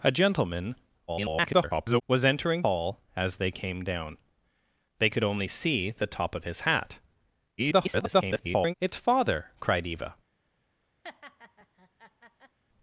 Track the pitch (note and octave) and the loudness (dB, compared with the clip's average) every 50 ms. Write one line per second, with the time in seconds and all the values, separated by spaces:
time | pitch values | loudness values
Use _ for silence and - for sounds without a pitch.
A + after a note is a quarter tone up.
0 | - C#3 C3 D3 F#3 G3+ F#3+ D#3+ A2 F2 F2 F2 F2 G#2+ B2+ - _ _ _ _ | 4 2 4 4 2 4 4 2 0 0 -2 -4 -4 -6 -8 -10 _ _ _ _
1 | _ - E2+ E2+ G#2 - D#2+ - F3 - - F#3 - - - D#2 - - A#2+ A#2+ | _ -6 -4 -4 -2 -2 0 -2 -2 4 2 2 2 2 -2 -2 0 2 0 0
2 | _ - C3 C3 B2 C3+ C#3 D3 - E3+ E3 E3+ E3+ G#2+ F#2+ E2+ E2 F2+ - - | _ 2 2 4 4 4 2 2 0 -2 -2 0 0 0 0 0 0 -4 -4 -6
3 | _ _ _ F2+ F#2 F#2 F#2 - F#2+ F#2+ - - - F#2+ F2+ F#2 F2+ F#2+ F2+ E2+ | _ _ _ -2 -2 -2 0 0 -2 -2 -2 -4 -8 -6 -6 -6 -4 -4 -4 -4
4 | D#2+ D#2 D2+ _ _ _ _ _ _ _ _ _ _ _ _ _ _ _ _ _ | -6 -8 -12 _ _ _ _ _ _ _ _ _ _ _ _ _ _ _ _ _
5 | A2 G#2+ - B2+ A2+ G2+ G2+ G2+ G2 F#2 - - - E3+ D3 G#2 F2+ G2+ A2 - | 0 2 2 2 2 2 0 0 -2 -4 -4 -2 -2 0 0 0 -2 -4 -4 -4
6 | G#2 - - - F2 - - E2 D#2 F2 E2+ - - D#3+ D#3+ A#2 - - - - | -6 -6 -2 -4 -4 -4 -4 -6 -6 -6 -8 -2 0 0 0 0 -2 -6 -16 -18
7 | _ _ _ _ _ _ _ _ _ _ _ - A#2+ D3 D3+ F#3+ - - - B2 | _ _ _ _ _ _ _ _ _ _ _ -4 -2 2 2 2 2 2 -2 -2
8 | F#3+ - - - - F#2+ F#2+ - - - - - F3+ E3+ F3 _ F3+ F#3 - - | -2 2 2 2 2 2 -4 -2 -2 0 2 2 2 2 0 _ -4 -4 -4 -2
9 | - B3 B3 C4 B3 - G2+ D#2 - - _ _ - - G2 F2+ E2+ F2 E2 E2 | 0 2 2 4 2 2 0 -2 -4 -10 _ _ 0 2 2 2 0 -4 -6 -6
10 | - - - _ _ _ _ _ _ _ _ _ _ _ _ _ _ _ _ _ | -8 -12 -12 _ _ _ _ _ _ _ _ _ _ _ _ _ _ _ _ _
11 | _ E4+ - _ D4+ C4+ _ _ A#3 A3 _ G#3+ G3 _ _ _ F#3 F3 _ _ | _ -20 -18 _ -20 -20 _ _ -20 -20 _ -20 -20 _ _ _ _ _ _ _
12 | A3+ G#3+ _ _ A#3+ A3+ _ _ C4 B3+ _ _ _ _ _ _ | -20 -20 _ _ -20 -20 _ _ -20 -20 _ _ _ _ _ _